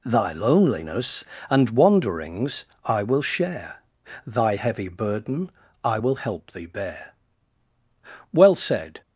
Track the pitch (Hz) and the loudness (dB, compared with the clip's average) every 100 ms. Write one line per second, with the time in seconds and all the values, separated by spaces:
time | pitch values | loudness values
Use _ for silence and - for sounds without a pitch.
0 | 127 113 95 80 110 170 175 90 80 95 | 2 0 0 -2 2 6 4 2 -4 -6
1 | 127 - - - - 135 120 113 185 196 | -6 -10 -14 -18 0 2 2 4 6 6
2 | 117 82 78 90 135 - - _ - 110 | 2 -4 -8 -6 -6 -6 -14 _ -2 -2
3 | 104 139 147 - 180 165 87 - _ _ | 0 0 0 -4 -4 -4 -14 -18 _ _
4 | - - - 113 113 101 120 110 95 87 | -20 -18 -6 0 0 0 -2 -4 -8 -4
5 | 107 104 110 143 185 _ _ _ 123 110 | -4 -4 -4 -6 -6 _ _ _ -4 0
6 | 120 131 120 87 - 90 85 101 95 80 | -2 -2 -4 -8 -10 -14 -12 -8 -10 -10
7 | - _ _ _ _ _ _ _ _ _ | -20 _ _ _ _ _ _ _ _ _
8 | - - _ 156 196 175 - 117 80 - | -20 -20 _ 6 6 6 -2 -4 -4 -18
9 | _ | _